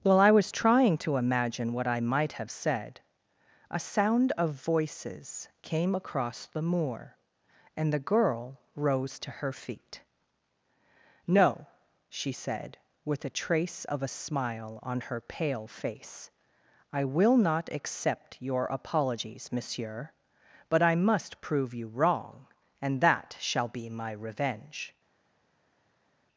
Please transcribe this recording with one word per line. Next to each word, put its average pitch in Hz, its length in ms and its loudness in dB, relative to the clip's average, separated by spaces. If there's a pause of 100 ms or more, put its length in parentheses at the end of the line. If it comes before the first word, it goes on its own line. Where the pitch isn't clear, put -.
While 190 160 8
I 202 120 8
was 214 200 6
trying 226 480 4
to 143 180 0
imagine 123 560 0
what 123 120 -2
I 120 140 0
might 131 340 0
have 110 160 -8
said, 117 520 -4 (680)
a - 80 -6
sound 233 580 0
of 160 180 0
voices - 920 -4 (140)
came 170 320 -2
across 135 540 -4
the 156 160 -6
moor, 160 540 -2 (600)
and 156 160 2
the 147 60 0
girl 135 600 0 (140)
rose 139 440 0
to - 100 -10
her 135 220 -6
feet. - 500 -12 (1200)
"No," 170 400 4 (420)
she - 240 -6
said, 123 460 -8 (260)
with 147 220 -2
a 131 100 -6
trace - 480 -2
of 139 180 -4
a 135 120 -6
smile 113 680 -4
on 127 200 -2
her 120 180 -6
pale 123 480 -4
face, - 600 -8 (640)
"I 143 100 0
will 180 320 4
not 170 340 4
accept - 680 -4
your 127 280 0
apologies, 131 840 -2
monsieur, 117 600 -6 (580)
but 165 120 6
I 170 120 6
must 190 480 2
prove 135 320 -2
you 117 140 -6
wrong, 123 580 0 (340)
and 139 220 0
that 160 360 2
shall 120 300 -2
be 113 220 -8
my 113 220 -6
revenge. 110 840 -6 (1400)